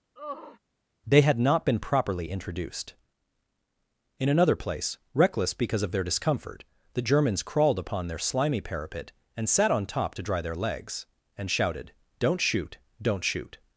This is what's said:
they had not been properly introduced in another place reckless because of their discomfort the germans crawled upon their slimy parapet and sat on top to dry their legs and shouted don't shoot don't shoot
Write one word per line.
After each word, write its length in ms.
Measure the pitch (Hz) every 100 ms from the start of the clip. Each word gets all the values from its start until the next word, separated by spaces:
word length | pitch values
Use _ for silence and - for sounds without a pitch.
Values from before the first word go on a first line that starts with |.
| _ - 294 277 - - _ _ _ _ -
they 140 | 143
had 180 | 143 120
not 260 | 123 160
been 140 | - 117
properly 520 | - 139 113 90 80
introduced 640 | 92 - 87 73 - - - _ _ _ _ _ _ _ _ _ _ _ _
in 100 | 135
another 260 | 151 175
place 420 | 107 101 85 - - _
reckless 400 | 127 185 - 90
because 300 | - 117 104
of 80 | 98
their 120 | 98
discomfort 640 | 87 - - 131 - - - _ _
the 80 | -
germans 400 | 113 143 143 98
crawled 360 | - 151 151 95
upon 280 | 87 98 87
their 120 | 82
slimy 420 | - 131 151 120
parapet 520 | - 82 78 85 - _ _ -
and 120 | 110
sat 220 | - 214
on 140 | 127 98
top 280 | 139 92
to 100 | -
dry 180 | 92 90
their 140 | 82
legs 520 | 82 107 78 - - - _ _ -
and 140 | 98
shouted 420 | - 98 76 - _ _ _
don't 220 | 123 180
shoot 360 | - 104 78 - _ _
don't 240 | 110 98
shoot 340 | - 87 58 - _